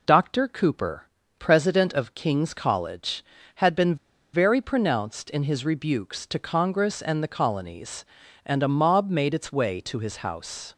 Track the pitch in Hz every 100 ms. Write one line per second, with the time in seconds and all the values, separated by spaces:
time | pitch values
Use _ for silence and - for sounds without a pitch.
0 | - 156 - 247 269 - 175 - 90 76
1 | - _ _ _ - 160 160 180 185 143
2 | 120 - 165 143 160 - 131 98 82 87
3 | - - _ - - - 185 165 175 156
4 | _ _ _ 165 190 262 - 269 196 117
5 | 107 - - 147 143 139 143 160 156 131
6 | 92 - - 160 - 165 180 190 202 -
7 | - 156 151 - 135 101 87 85 - -
8 | - - - - - 139 139 143 160 190
9 | 202 165 143 156 - 139 113 92 - 117
10 | 107 - 98 85 - - -